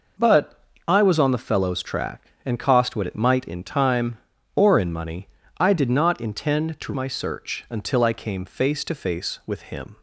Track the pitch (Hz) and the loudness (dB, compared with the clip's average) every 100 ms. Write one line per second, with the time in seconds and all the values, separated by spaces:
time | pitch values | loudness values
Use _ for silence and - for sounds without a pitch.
0 | _ - 233 165 - _ _ _ - 190 | _ 0 4 4 2 _ _ _ 0 4
1 | 202 156 135 123 - 104 92 90 - 85 | 4 4 2 2 0 0 2 -2 -4 -4
2 | 57 - _ _ 135 120 - 123 120 113 | -4 -8 _ _ -6 -2 4 4 2 -4
3 | 90 - 120 131 - 90 - 143 135 123 | -4 0 2 2 -2 -10 -4 0 0 0
4 | 120 113 _ _ _ - 202 143 87 82 | -2 -6 _ _ _ 2 4 4 2 -2
5 | 80 85 - _ _ _ 180 180 123 127 | -6 -8 -12 _ _ _ 0 2 2 2
6 | 170 - 113 104 151 151 160 156 - 135 | 2 0 -6 -4 -2 0 -2 -6 -6 -6
7 | 131 - 87 62 - - - 113 - 127 | -6 -6 -6 -6 -8 -10 -6 -8 -2 2
8 | 117 113 110 95 92 - 135 147 - 156 | 2 0 -4 -6 -6 -2 -2 -2 -6 -6
9 | 95 82 - - - 101 - 71 65 107 | -4 -4 -6 -10 -8 -8 -8 -10 -10 -14